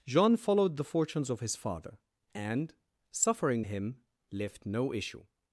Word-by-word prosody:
John 180 Hz, -, +7 dB
followed 200 Hz, -7 st, +3 dB
the 150 Hz, -, -1 dB
fortunes 155 Hz, -2 st, -1 dB
of 125 Hz, -2 st, -3 dB
his 110 Hz, -2 st, -1 dB
father, 90 Hz, -8 st, -8 dB, 0.3 s
and, 120 Hz, +10 st, -3 dB, 0.4 s
suffering 135 Hz, -, +3 dB
him, 105 Hz, +4 st, -6 dB, 0.3 s
left 105 Hz, +4 st, -7 dB
no 120 Hz, +6 st, -1 dB
issue. 100 Hz, -6 st, -5 dB
125 Hz, 140 wpm, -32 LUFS, 105-160 Hz, 0.4 s, John